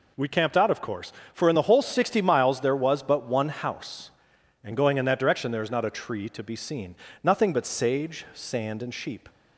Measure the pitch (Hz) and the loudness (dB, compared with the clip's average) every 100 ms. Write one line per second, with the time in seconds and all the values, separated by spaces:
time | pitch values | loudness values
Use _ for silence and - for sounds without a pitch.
0 | _ - 135 - 160 180 - 165 - 92 | _ -6 -2 2 2 4 4 2 -4 -8
1 | - - - - 170 165 143 247 - - | -10 -18 -20 2 4 4 6 4 4 -2
2 | 233 220 185 147 131 131 139 139 131 143 | 0 2 4 4 4 2 0 2 2 0
3 | 139 143 120 131 147 143 143 - - - | 2 0 2 0 0 -4 -6 -6 -14 -16
4 | - _ _ _ _ _ 104 113 143 139 | -18 _ _ _ _ _ -8 2 2 2
5 | 131 131 135 180 123 113 107 120 110 - | 0 2 2 0 -2 -4 -4 -2 -4 -6
6 | - 110 107 - 107 113 - 147 92 87 | -8 -8 -8 -10 -12 -12 -8 -10 -10 -14
7 | - - 156 196 208 127 - - 120 135 | -20 -2 0 2 2 0 -2 -2 0 0
8 | 160 160 - - - 123 110 110 123 - | -6 -12 -16 -16 -8 -6 -6 -8 -8 -10
9 | - 107 - _ _ | -10 -10 -16 _ _